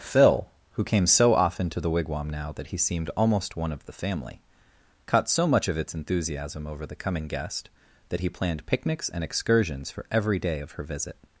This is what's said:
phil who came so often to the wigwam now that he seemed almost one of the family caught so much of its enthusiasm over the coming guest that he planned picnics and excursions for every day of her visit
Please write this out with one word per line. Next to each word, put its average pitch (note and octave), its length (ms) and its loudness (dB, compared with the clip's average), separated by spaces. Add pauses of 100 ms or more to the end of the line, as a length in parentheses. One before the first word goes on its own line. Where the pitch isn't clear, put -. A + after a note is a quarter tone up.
phil A2+ 480 6 (220)
who A2 120 -2
came G2+ 220 4
so A#2+ 300 6
often F2+ 340 2
to - 100 -4
the E2 120 0
wigwam D2+ 360 0
now D2+ 240 -6
that D2+ 160 -10
he F#2 100 -6
seemed E2 320 -2
almost G#2+ 460 0
one D#2+ 160 -2
of D2 140 -8
the - 80 -14
family F2+ 480 -6 (640)
caught - 240 2
so E3+ 180 2
much C3 200 4
of D#2+ 100 0
its D#2 160 -4
enthusiasm D#2 720 -4
over D2+ 220 -8
the - 80 -10
coming D#2+ 320 -4
guest D2 420 -8 (400)
that F2 100 -2
he F2 100 0
planned E2+ 360 -4
picnics - 440 -2
and E2+ 140 -6
excursions D#2+ 680 0
for - 200 -12
every G#2+ 280 0
day E2 200 -2
of D2 140 -12
her D#2 100 -10
visit D2 340 -8 (240)